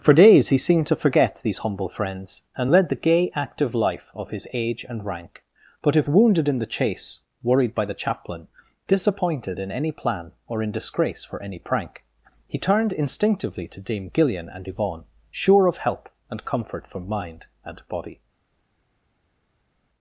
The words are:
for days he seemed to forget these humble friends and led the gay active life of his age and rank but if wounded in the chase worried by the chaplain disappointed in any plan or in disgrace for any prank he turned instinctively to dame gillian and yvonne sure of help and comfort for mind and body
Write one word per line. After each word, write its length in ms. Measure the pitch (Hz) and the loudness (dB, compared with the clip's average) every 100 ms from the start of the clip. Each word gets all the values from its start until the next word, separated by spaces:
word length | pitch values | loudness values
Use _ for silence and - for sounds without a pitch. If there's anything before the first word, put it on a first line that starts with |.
for 140 | - | 6
days 340 | 143 208 175 120 | 8 10 8 6
he 80 | 135 | 2
seemed 300 | - 170 151 | 4 2 2
to 80 | |
forget 460 | - 143 156 123 - | 0 2 4 2 0
these 160 | 113 - | -4 -4
humble 280 | 110 98 95 | -4 -4 -6
friends 540 | - 98 95 95 - _ | -4 -6 -6 -8 -8 _
and 160 | - 127 | -6 2
led 180 | 175 170 | 2 2
the 160 | - | -2
gay 260 | 165 170 180 147 | 2 2 0 -4
active 380 | 139 - 135 | -8 -4 -2
life 360 | 117 101 87 _ | 2 0 -2 _
of 160 | 98 101 | -12 -8
his 180 | 104 - | -8 -6
age 320 | 123 117 117 - | -6 -4 -6 -8
and 160 | 113 | -8
rank 400 | 101 87 85 - _ _ _ _ | -6 -8 -12 -20 _ _ _ _
but 120 | 147 | 0
if 140 | 147 143 | 2 4
wounded 400 | 160 233 170 147 | 4 6 4 0
in 100 | 131 | -2
the 80 | 110 | -4
chase 540 | - 123 92 - - _ _ | -2 -2 -2 -6 -8 _ _
worried 320 | 120 131 120 | 0 2 2
by 100 | - | -2
the 100 | 104 | -4
chaplain 540 | 101 - 113 - 85 - _ _ _ - | -4 -6 -6 -8 -12 -12 _ _ _ -2
disappointed 720 | 190 208 190 180 147 95 90 | 0 0 0 -4 -2 -6 -6
in 100 | 98 | -6
any 220 | 113 156 | -4 -4
plan 400 | - 127 95 85 _ _ | -2 -4 -4 -10 _ _
or 140 | 110 | -4
in 100 | 107 | -2
disgrace 540 | 104 - - 143 - - | -4 -4 -2 -2 -4 -10
for 160 | - | -10
any 160 | 101 95 | -8 -10
prank 480 | - 123 90 - _ _ _ _ _ | -2 -2 -4 -16 _ _ _ _ _
he 100 | 139 | -4
turned 360 | - 208 226 | 0 2 0
instinctively 760 | 196 143 - 214 214 104 95 85 | -2 -4 0 0 0 -4 -6 -10
to 140 | - | -10
dame 280 | 98 107 95 | -6 -6 -2
gillian 340 | - 147 92 85 | 0 2 0 -8
and 180 | 92 95 | -12 -12
yvonne 380 | 92 101 82 - _ _ | -4 -4 -4 -14 _ _
sure 360 | - - 196 185 | -2 4 6 6
of 100 | 170 | 2
help 320 | 123 95 - _ _ | -4 -4 -14 _ _
and 160 | 113 - | -12 -4
comfort 400 | 131 107 - - | -4 -4 -10 -10
for 140 | 98 | -12
mind 480 | 90 104 101 80 - _ - | -6 -6 -6 -14 -20 _ -16
and 160 | 90 _ | -16 _
body 320 | 87 85 82 _ _ _ _ _ _ _ _ _ _ _ _ _ _ _ _ _ _ | -10 -10 -18 _ _ _ _ _ _ _ _ _ _ _ _ _ _ _ _ _ _